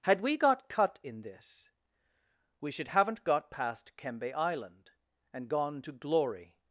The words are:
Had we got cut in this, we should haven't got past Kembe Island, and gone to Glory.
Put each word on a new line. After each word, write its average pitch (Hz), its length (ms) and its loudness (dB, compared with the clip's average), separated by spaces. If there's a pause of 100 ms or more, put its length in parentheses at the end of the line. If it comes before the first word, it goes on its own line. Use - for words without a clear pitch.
Had 190 160 4
we 277 140 0
got 269 320 4
cut - 360 0
in 113 200 -10
this, - 480 -14 (880)
we 147 100 -6
should 135 180 -8
haven't 202 360 2
got 147 260 2
past - 460 -6
Kembe 120 360 -6
Island, 131 600 -4 (400)
and 127 160 -10
gone 147 340 -2
to 147 120 -12
Glory. 127 640 0 (140)